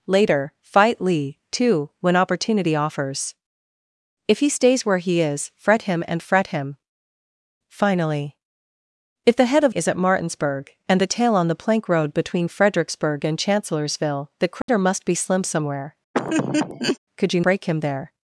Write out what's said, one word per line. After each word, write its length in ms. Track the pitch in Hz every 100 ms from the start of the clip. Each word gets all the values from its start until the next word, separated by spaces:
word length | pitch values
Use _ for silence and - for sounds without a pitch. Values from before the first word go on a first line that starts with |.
| -
Later: 460 | 190 208 147 139 _
"Fight 380 | _ 196 220 -
Lee, 400 | 180 165 139 - _
too, 400 | - 247 170 143 _
when 160 | 180
opportunity 600 | 180 185 180 - 214 175
offers. 600 | 151 151 - 139 139 - - _ _ _ _ _ _ _ _ -
If 120 | 214
he 100 | 285
stays 360 | - 247 254
where 120 | 214 185
he 240 | 175 170
is, 300 | 156 143 -
fret 280 | _ - 226
him 200 | - 165 -
and 160 | 170
fret 240 | - 190 190
him!" 300 | 156 139 143 _ _ _ _ _ _ _ _ _
Finally: 680 | - 202 185 160 147 143 _ _ _ _ _ _ _ _ _
"If 100 | -
the 100 | 233
head 180 | 240 294
of 120 | 285
Is 140 | 180 170
at 100 | 175
Martinsburg, 760 | 185 190 170 - 147 139 143 _ -
and 120 | 185
the 60 | 190
tail 280 | - 240
on 140 | 202 170
the 80 | 165
plank 320 | - 220 208
road 260 | 170 151
between 340 | 165 160 180 170
Fredericksburg 760 | - 202 180 156 - 156 147
and 160 | 156 156
Chancellorsville, 920 | - 202 - 156 147 - 151 143 147 _
the 80 | 175
critter 300 | - - 220
must 280 | 185 190 -
be 80 |
slim 300 | 175 - 185
somewhere; 520 | 185 165 147 139 143 _ _ - - 320 - 294 - - 240 - _ -
could 160 | 185
you 80 | 180
break 220 | 180 196
him 160 | - 160
there?" 320 | 151 135 139 _